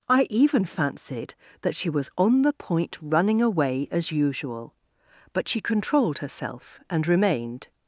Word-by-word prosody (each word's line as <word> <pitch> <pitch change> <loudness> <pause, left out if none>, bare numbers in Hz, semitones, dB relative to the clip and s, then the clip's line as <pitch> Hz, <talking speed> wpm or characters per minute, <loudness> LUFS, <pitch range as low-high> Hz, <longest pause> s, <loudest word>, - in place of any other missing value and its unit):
I 255 +1 +5
even 255 -1 +4
fancied 145 -5 -5 0.3
that - - -1
she - - -1
was 145 -3 -2
on 225 +9 +5
the 290 +1 +3
point 170 - -3
running 170 +9 +2
away 145 - +1
as 170 0 -1
usual, 140 -6 -2 0.6
but - - -2
she 225 - +1
controlled 220 - +1
herself 135 -3 -8
and 160 -3 -1
remained. 165 - +1
170 Hz, 145 wpm, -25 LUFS, 145-220 Hz, 0.6 s, I